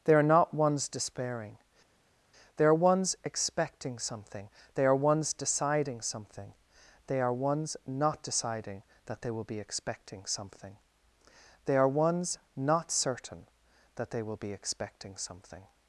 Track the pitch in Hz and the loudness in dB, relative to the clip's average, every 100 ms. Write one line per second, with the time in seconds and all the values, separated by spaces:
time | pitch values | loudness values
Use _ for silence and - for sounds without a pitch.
0 | - 156 151 160 - 151 151 143 - 127 | 8 6 8 6 6 2 2 2 -4 -6
1 | - - 123 120 104 110 _ _ _ _ | -8 -6 -8 -8 -12 -16 _ _ _ _
2 | _ _ _ _ - - 151 160 180 185 | _ _ _ _ -20 4 6 6 6 4
3 | 185 - 147 - - - 160 _ 139 117 | 0 -4 -6 -4 -4 -2 -4 _ -10 -8
4 | - 113 104 107 101 _ - - 135 135 | -10 -10 -12 -14 -14 _ -8 2 4 6
5 | 147 151 147 - 143 - 143 151 143 117 | 4 2 0 -4 -4 -2 0 0 -2 -6
6 | - 117 104 - 101 _ _ _ - _ | -8 -8 -12 -16 -16 _ _ _ -20 _
7 | - 135 123 123 139 147 156 - - 131 | -4 0 0 0 0 -2 -4 -10 -8 0
8 | 151 151 - - 120 113 107 98 _ _ | 0 0 -4 -4 -4 -6 -8 -14 _ _
9 | - 110 123 113 107 107 101 - - 113 | -12 -8 -6 -6 -6 -10 -8 -8 -8 -10
10 | - - 98 - 98 - 98 95 _ _ | -12 -16 -10 -8 -10 -16 -20 -20 _ _
11 | _ _ - - - _ - 135 135 143 | _ _ -20 -20 -20 _ 0 4 4 4
12 | 160 175 175 - _ - 139 165 160 - | 2 0 -4 -8 _ -4 0 0 0 -2
13 | 147 120 - 82 - _ _ _ _ - | -2 -6 -10 -18 -20 _ _ _ _ -10
14 | 117 120 107 107 104 98 - - 101 _ | -6 -4 -6 -8 -8 -8 -8 -8 -10 _
15 | 98 98 - 90 - 82 98 _ | -16 -12 -14 -14 -18 -20 -20 _